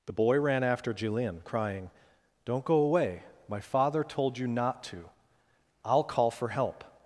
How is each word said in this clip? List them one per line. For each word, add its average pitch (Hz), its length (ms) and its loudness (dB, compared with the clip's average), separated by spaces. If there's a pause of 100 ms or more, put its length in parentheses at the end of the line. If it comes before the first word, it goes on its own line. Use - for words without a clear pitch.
The - 60 -10
boy 113 280 4
ran 139 240 2
after 123 300 0
Jilin, 107 520 -2
crying, 98 480 -4 (540)
"Don't 127 200 -4
go 165 120 4
away! 147 460 2 (260)
My 104 120 -6
father 147 440 0
told 135 320 -2
you 127 100 -4
not 120 380 -2
to! 87 240 -14 (760)
I'll 135 220 4
call 117 260 2
for - 180 -4
help!" 120 360 -2 (200)